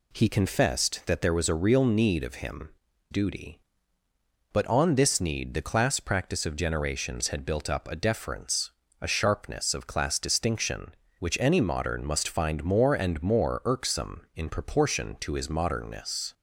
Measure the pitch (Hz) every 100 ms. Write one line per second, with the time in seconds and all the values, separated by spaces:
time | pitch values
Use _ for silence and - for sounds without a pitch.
0 | _ - 107 - 92 - 110 62 - -
1 | - 85 90 85 82 80 98 131 131 107
2 | 113 82 62 - 62 - 64 _ _ _
3 | _ 98 101 - 87 - _ _ _ _
4 | _ _ _ _ _ 107 - 123 175 127
5 | 139 - 87 69 64 78 - 110 127 -
6 | - 95 - 92 85 76 85 80 71 67
7 | - 62 - 71 67 76 - 73 - 80
8 | 107 113 - 52 - - - _ _ _
9 | - - 104 104 - - - 71 - -
10 | 69 - - - 113 110 - 55 - -
11 | _ _ 87 - 127 185 95 65 64 60
12 | 67 73 - - 78 78 73 101 131 139
13 | 92 78 87 113 73 62 - 127 - -
14 | 52 - _ - 78 - - 143 147 -
15 | 55 - - 69 71 78 85 62 55 53
16 | - - - _